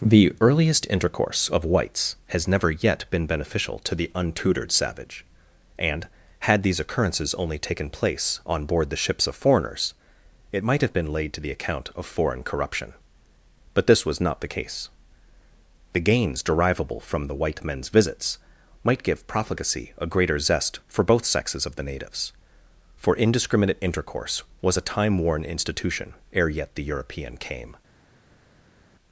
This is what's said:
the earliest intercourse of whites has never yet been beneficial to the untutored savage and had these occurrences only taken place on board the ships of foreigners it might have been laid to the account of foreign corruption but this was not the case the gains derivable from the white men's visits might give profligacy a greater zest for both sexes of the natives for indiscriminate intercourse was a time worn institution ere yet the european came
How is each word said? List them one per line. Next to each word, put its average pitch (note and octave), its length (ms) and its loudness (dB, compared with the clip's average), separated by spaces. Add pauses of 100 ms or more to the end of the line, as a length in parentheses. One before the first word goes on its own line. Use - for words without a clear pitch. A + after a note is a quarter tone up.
the G#2+ 380 8
earliest D3+ 480 4
intercourse - 580 0
of E2+ 160 0
whites E2 520 0 (140)
has F2 180 -2
never F#2 240 2
yet E2 400 0
been E2 160 0
beneficial D2+ 560 -4
to - 100 -2
the E2 220 -2
untutored F2 560 0
savage - 560 -2 (500)
and E2 300 -2 (320)
had G#2+ 240 2
these F#2 160 2
occurrences E2 560 -2
only D#2+ 240 -4
taken - 320 -6
place - 560 -2
on D#2+ 180 -2
board D#2+ 240 2
the C#2 60 -6
ships - 320 0
of - 80 -4
foreigners G#2 580 2 (580)
it G2 120 -2
might C3 180 2
have B2 100 0
been D#2 220 -2
laid D#2 200 -4
to - 80 -10
the D2 100 -6
account C#2 440 -6
of F2 120 -8
foreign C2 340 0
corruption - 520 -4 (840)
but F#2+ 100 2
this A2+ 180 4
was D2+ 160 -4
not E2 220 -2
the D2 60 -8
case - 420 -10 (1040)
the F#2 60 0
gains F#2 420 2
derivable E2 580 2
from D2 280 -4
the C#2 80 -6
white D#2 280 -4
men's C2+ 260 -6
visits - 500 2 (440)
might B2 200 0
give - 240 -2
profligacy - 720 -4
a E2 80 -4
greater E2 320 2
zest - 480 0
for - 160 0
both A#2 220 4
sexes - 420 -2
of - 80 -8
the - 80 -6
natives - 500 -8 (640)
for - 180 2
indiscriminate A2+ 680 2
intercourse - 600 -4 (220)
was F#2 140 2
a F2+ 100 -4
time G#2 320 0
worn D#2+ 260 0
institution - 680 -6 (180)
ere E2+ 160 2
yet D2 240 -6
the D2 100 -6
european C#2 540 -8
came A#1+ 400 -12 (1300)